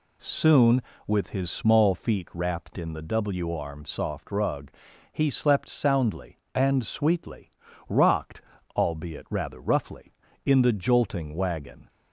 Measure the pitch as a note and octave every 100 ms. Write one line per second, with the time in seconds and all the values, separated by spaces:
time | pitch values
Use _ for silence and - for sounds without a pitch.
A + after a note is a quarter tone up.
0 | _ _ - - D#3 D3 A#2 B2+ - -
1 | - G#2 F#2 F#2+ F2+ - G#2+ A2 G#2 F#2
2 | - G#2 F2 E2+ F2 E2+ - - E2 D#2
3 | D#2+ A2 G#2 F2+ E2+ E2 C#2+ D2 D2+ -
4 | E2+ D2 - G2+ G2 C#2+ C#2+ _ - -
5 | _ - D3+ - D3+ C#3+ - - C#3+ C#3
6 | A#2+ D#2+ A#1+ - _ - C3+ C3+ A#2 -
7 | D3 F3 - C2+ - _ - - - G#2+
8 | F3 F#2 - - _ _ _ - F#2 D#2+
9 | E2+ D2+ - G2+ D2 B1+ D#2 C#3 - C#2
10 | - _ _ _ - C3+ B2 G#2 A#2 B2
11 | A2+ F2+ D2+ D#2 F#2 D#2+ C#2+ - A#1 _
12 | _